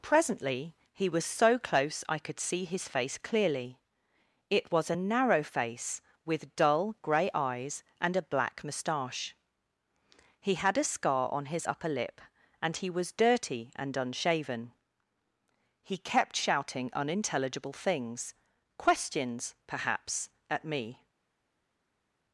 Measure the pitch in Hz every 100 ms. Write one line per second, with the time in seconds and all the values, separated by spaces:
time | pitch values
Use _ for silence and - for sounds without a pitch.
0 | - 302 330 208 135 127 165 - _ -
1 | 190 165 - - 226 247 - 143 147 -
2 | - 156 - - - 180 180 180 - 135
3 | 120 - - 226 190 135 123 127 _ _
4 | _ _ _ _ _ 208 - 165 - 170
5 | 190 240 262 165 151 - 117 120 - -
6 | _ _ - 156 139 - 151 151 208 220
7 | - 156 196 156 135 123 135 - _ _
8 | 175 185 165 139 120 - 147 - - 156
9 | 127 - - - _ _ _ _ _ _
10 | _ - _ _ - 175 196 208 302 -
11 | 160 131 127 143 139 165 - - 165 135
12 | 117 - - _ _ _ 160 165 185 175
13 | 175 - 226 240 - 120 117 - 139 139
14 | 127 123 175 165 139 117 120 _ _ _
15 | _ _ _ _ _ _ _ _ - 190
16 | - 247 - - - 156 139 135 123 -
17 | 143 185 208 143 131 135 139 - 190 160
18 | 117 120 - _ _ _ _ - - 339
19 | - 156 123 120 - - - 143 131 107
20 | - - - _ _ 147 156 147 113 123
21 | _ _ _ _ _ _ _ _ _ _
22 | _ _ _